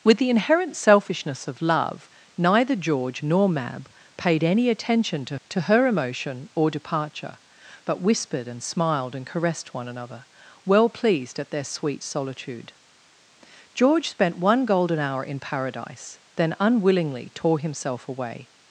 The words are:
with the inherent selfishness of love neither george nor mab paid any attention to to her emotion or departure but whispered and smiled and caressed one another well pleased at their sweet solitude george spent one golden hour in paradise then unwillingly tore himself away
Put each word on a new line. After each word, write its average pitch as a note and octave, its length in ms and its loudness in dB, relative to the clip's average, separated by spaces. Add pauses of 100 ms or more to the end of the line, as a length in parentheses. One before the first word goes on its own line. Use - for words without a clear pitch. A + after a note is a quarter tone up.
with A3 140 6
the B3+ 140 2
inherent D4+ 440 2
selfishness G3 720 2
of B2+ 140 -10
love - 480 -2 (260)
neither A3 400 4
george C#3 460 -2
nor F3 260 2
mab C3+ 400 -4 (300)
paid D#3+ 260 2
any G#3 260 2
attention A3+ 560 0
to C#3 120 -8 (120)
to F#3+ 120 -2
her A3 240 4
emotion C#3 720 -4
or D#3 160 2
departure D3+ 680 -6 (480)
but E3 160 -2
whispered F3 460 0
and A#2+ 160 -10
smiled D3+ 500 -2
and C3 140 -10
caressed E3 480 -4
one B2 120 -8
another B2 380 -14 (400)
well G#3+ 240 6
pleased F3 480 0
at C#3+ 140 -8
their C#3+ 140 -6
sweet - 360 -6
solitude C3 720 -8 (1000)
george C#4+ 340 4
spent F3 280 0
one G#3+ 280 2
golden F3+ 320 2
hour C3+ 260 -2
in C#3 160 -6
paradise C3 800 -8 (160)
then E3 240 0
unwillingly F#3+ 760 2
tore D#3+ 240 2
himself C#3 480 -6
away B2+ 420 -8 (220)